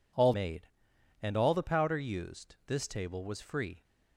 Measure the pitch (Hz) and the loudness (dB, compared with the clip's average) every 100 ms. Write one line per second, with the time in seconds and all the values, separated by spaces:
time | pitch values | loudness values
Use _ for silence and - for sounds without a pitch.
0 | _ - 127 110 92 80 - _ _ _ | _ 4 6 6 -2 -6 -14 _ _ _
1 | _ _ 107 104 123 170 - 165 156 156 | _ _ -2 2 4 2 0 0 2 0
2 | 135 95 87 - - - - 139 - 107 | -2 -4 -6 -12 -18 -20 -4 -4 -4 -4
3 | 92 92 95 107 - 147 101 82 _ _ | -4 -6 -6 -8 -6 -6 -6 -8 _ _
4 | _ | _